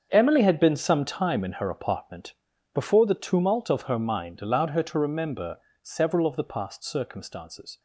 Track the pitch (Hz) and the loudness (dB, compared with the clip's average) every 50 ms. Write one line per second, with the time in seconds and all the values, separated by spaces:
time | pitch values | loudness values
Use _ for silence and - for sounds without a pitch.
0 | _ _ - 208 233 285 302 294 208 190 170 151 170 160 151 135 - - 170 147 | _ _ 4 4 6 6 6 6 6 4 6 6 4 4 4 2 0 0 2 2
1 | 143 - - - 190 175 151 110 95 92 98 - 104 95 85 _ - - 95 87 | 0 -4 -4 -2 -2 0 0 0 -2 -4 -4 -4 -4 -6 -6 _ -2 -2 -2 -2
2 | - _ 90 87 - - - _ _ _ _ _ _ _ _ 151 - - 208 214 | -4 _ -16 -16 -16 -18 -20 _ _ _ _ _ _ _ _ -6 -2 4 4 4
3 | 226 208 180 - - - - 180 180 190 214 240 - - 147 127 - - 127 113 | 6 4 2 -2 0 0 0 2 2 2 0 -2 0 0 -2 -2 0 -2 -2 -2
4 | 113 113 110 101 85 85 85 - 104 104 120 139 160 156 143 170 156 - - 156 | 0 -2 -2 -2 -4 -8 -12 -10 -2 0 0 0 0 0 -2 -4 -4 -2 -2 -2
5 | 147 147 151 160 165 160 131 98 90 85 - _ _ _ _ _ _ - - - | -2 -2 -2 -4 -4 -4 -4 -6 -6 -8 -8 _ _ _ _ _ _ -14 -2 -2
6 | 156 165 180 175 165 156 139 156 151 _ - 113 98 95 - - - - - 147 | 0 0 2 0 0 0 -2 -4 -6 _ -6 -8 -8 -8 -10 -14 -14 -6 -6 -6
7 | 120 - - 98 90 - - 92 82 82 - - - - - _ | -6 -6 -10 -14 -12 -12 -12 -12 -12 -14 -18 -18 -18 -20 -20 _